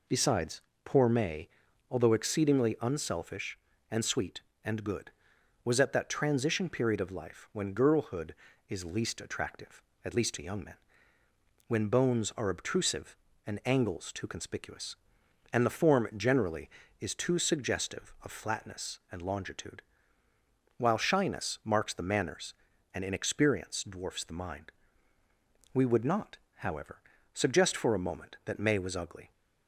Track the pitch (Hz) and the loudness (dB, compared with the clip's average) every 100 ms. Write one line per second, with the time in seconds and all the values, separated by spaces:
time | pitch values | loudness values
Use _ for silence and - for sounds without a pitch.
0 | _ 131 - 107 80 - _ _ - 143 | _ 2 2 2 -2 -8 _ _ 2 6
1 | 120 117 98 78 - _ _ _ _ 131 | 6 4 2 -4 -10 _ _ _ _ 2
2 | 117 110 - - 151 135 117 - 117 147 | 4 4 2 2 4 4 4 0 -2 -2
3 | - 87 - 98 - - _ _ _ 110 | -2 -4 -4 -8 -10 -12 _ _ _ -2
4 | 113 - 90 - _ _ 107 107 104 90 | 0 0 -2 -8 _ _ -6 -4 -4 -6
5 | - _ _ _ _ _ - 123 135 123 | -8 _ _ _ _ _ 0 4 4 2
6 | - - 147 143 143 - 180 - 117 101 | -2 -2 0 2 0 -2 -4 0 0 2
7 | 95 92 82 - - 107 98 98 139 156 | -2 -6 -12 -18 -12 -6 -4 2 4 4
8 | - 90 78 - - _ _ 98 87 101 | 0 -8 -8 -14 -20 _ _ -8 -4 -4
9 | 113 - 82 - 76 - - - _ _ | -4 -6 -10 -6 -6 -6 -20 -20 _ _
10 | - 120 113 - 87 101 85 - _ _ | -4 -2 -2 -4 -8 -8 -8 -16 _ _
11 | _ _ _ _ _ _ _ 113 104 123 | _ _ _ _ _ _ _ -2 2 4
12 | 131 120 104 - 104 87 - 185 175 - | 4 2 -2 -2 -4 -2 -2 0 0 -2
13 | - - _ _ - 104 120 135 110 82 | -10 -20 _ _ -8 -6 0 2 2 -2
14 | - - - - - - - 95 - - | -10 -10 -10 -8 -8 -8 -10 -14 -14 -14
15 | _ _ _ _ _ 120 120 - 165 135 | _ _ _ _ _ 2 2 4 6 6
16 | 107 107 113 135 92 80 - - - _ | 2 0 4 4 2 -4 -10 -20 -20 _
17 | 110 - - 175 - 151 117 92 - - | -8 -4 0 0 2 0 0 -2 -2 -8
18 | - - - - 107 110 107 - - - | -14 -16 -14 -8 -4 -4 -6 -12 -12 -12
19 | _ 90 90 98 92 - - - _ _ | _ -8 -4 -4 -6 -12 -14 -18 _ _
20 | _ _ _ _ _ _ _ _ 120 110 | _ _ _ _ _ _ _ _ 2 4
21 | - - - 85 - - 110 107 - - | 2 2 0 -4 -6 -8 2 2 2 -6
22 | 90 104 85 71 - _ _ _ _ 92 | 0 0 0 -6 -16 _ _ _ _ -8
23 | 95 95 - - 147 101 - - - 92 | -4 -4 -4 2 2 2 -4 -10 -10 -8
24 | 90 - - 82 90 76 - _ _ _ | -8 -8 -10 -8 -8 -10 -14 _ _ _
25 | _ _ _ _ _ _ _ 131 131 117 | _ _ _ _ _ _ _ 0 4 4
26 | 120 196 - - _ _ 101 76 69 - | 4 0 -4 -18 _ _ -6 -6 -10 -18
27 | _ _ _ - 139 147 180 - 139 101 | _ _ _ 0 4 6 4 2 2 2
28 | 90 78 - - - - 104 104 92 90 | 0 -6 -12 -14 -10 -2 2 2 0 -4
29 | 85 - - _ _ _ | -6 -10 -20 _ _ _